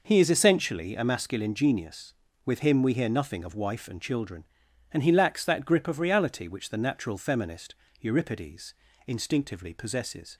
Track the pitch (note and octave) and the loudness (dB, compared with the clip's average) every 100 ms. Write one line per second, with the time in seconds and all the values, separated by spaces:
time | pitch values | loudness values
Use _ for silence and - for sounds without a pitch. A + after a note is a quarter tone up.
0 | - G#3+ D#3+ E3 G#3 - - F#2 F2 G#2+ | 6 6 6 6 6 6 0 -6 -6 -2
1 | A#2+ B2 - A2+ G#2+ G#2 C#3+ G#2+ D#2+ - | -2 -2 -2 -2 -2 2 2 2 -2 -14
2 | - _ _ _ - B2 D3+ C#3 C3 B2 | -20 _ _ _ -4 0 4 4 4 2
3 | A#2 B2+ C#3 F#2 E2+ G#2+ G2+ A2 - F2+ | 0 0 -2 -8 -8 -6 -6 -6 -10 -12
4 | - B2 G#2 E2+ - _ _ _ _ D#3 | -6 -4 -4 -12 -16 _ _ _ _ 0
5 | C#3+ F3 F3+ - - E3 - E3 - D3 | 4 6 4 2 -2 -2 2 2 2 -2
6 | E3+ G#3 E3+ - F2 F#2 - A2 B2+ - | 2 2 2 -4 -10 -10 -8 -4 -4 -4
7 | - G2 - B2+ F2+ E2 - - _ _ | -6 -4 -2 0 -2 -8 -16 -20 _ _
8 | A2 C3+ D#3+ A2 D#2 F2 - _ _ _ | -2 -2 -2 -8 -8 -14 -20 _ _ _
9 | - A#2 - D3 C#3 F#2 F2 E2+ G#2+ B2 | -8 -6 0 -2 -2 -10 -10 -10 -6 -6
10 | - F2 E2+ | -6 -12 -16